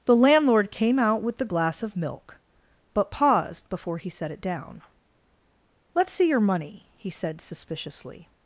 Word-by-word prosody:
The 245 - +7
landlord 255 -5 +6
came 230 +4 +1
out 220 -3 +3
with 235 +1 -4
the 265 - -2
glass 165 -3 -2
of 215 -3 -6
milk 165 -5 -8 0.5
but 205 -1 0
paused 280 -5 +2
before 170 -2 -6
he 185 - -9
set 160 -2 -8
it - - -13
down. 180 -2 -7 1.1
"Let's 365 +2 +2
see 365 -2 +4
your 285 -6 +3
money," 190 -3 -1
he 200 - -10
said 165 -2 -6
suspiciously. 160 -2 -10
205 Hz, 165 wpm, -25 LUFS, 170-245 Hz, 1.1 s, The